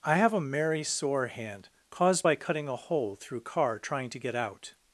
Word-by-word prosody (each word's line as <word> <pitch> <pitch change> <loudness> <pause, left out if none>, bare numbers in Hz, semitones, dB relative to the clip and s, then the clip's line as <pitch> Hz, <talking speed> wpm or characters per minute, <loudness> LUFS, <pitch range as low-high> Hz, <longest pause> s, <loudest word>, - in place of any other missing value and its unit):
I 155 0 +4
have 225 +5 +6
a 205 - +2
merry 155 +2 0
sore 140 -3 0
hand, 110 -5 -11 0.2
caused 180 0 +4
by 165 -4 +6
cutting 150 -1 -3
a 130 - -3
hole 125 - -2
through 120 +4 -10
car 115 -1 0
trying 130 +1 -4
to 130 - -9
get 125 -1 -5
out. 115 -5 -5
140 Hz, 205 wpm, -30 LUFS, 120-160 Hz, 0.2 s, have